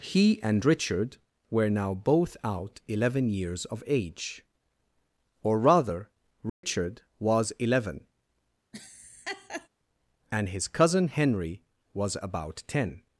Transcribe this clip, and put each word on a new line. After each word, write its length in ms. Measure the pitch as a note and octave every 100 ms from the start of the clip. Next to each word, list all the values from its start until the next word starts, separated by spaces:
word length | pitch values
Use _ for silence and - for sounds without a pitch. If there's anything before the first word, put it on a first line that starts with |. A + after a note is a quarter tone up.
He 400 | - F#3 G#3 G#3+
and 240 | A2 G#2+
Richard 520 | C3 D#3+ - F2+ A#2+ - _ _ _
were 180 | A2+ G#2+
now 240 | G#2 G2
both 420 | F#2+ A#2 D#3+ E3+ -
out 380 | A2+ F#2+ F#2+ - -
eleven 420 | G#2 B2 C3 B2
years 360 | G2 F2 F2
of 180 | - A#2
age; 580 | - C#3 F2 - - - _ _ _ _ _ _ _ _ _ _
or 160 | A2 A2
rather, 500 | B2+ F3 A#2 F2 G#2+ _ _ _
Richard 600 | A2 _ - - F2 A2+ _ _
was 320 | G#2+ A2+ A2 -
eleven, 480 | A#2 B2+ G#2 C#2+ - _ _ _ _ _ _ G#3+ - - - - G4+ F#4+ - F4+ _ _ _ _ _ _ _
and 160 | G#2+ G2
his 180 | F#2+ -
cousin 400 | - E3 F#3 F3
Henry 560 | D3+ C#3+ G#2 E2 F#2+ _ _ _
was 240 | G2 G2+ -
about 400 | G2 F2 D#2 -
ten. 380 | - D3 G2+ C#2 _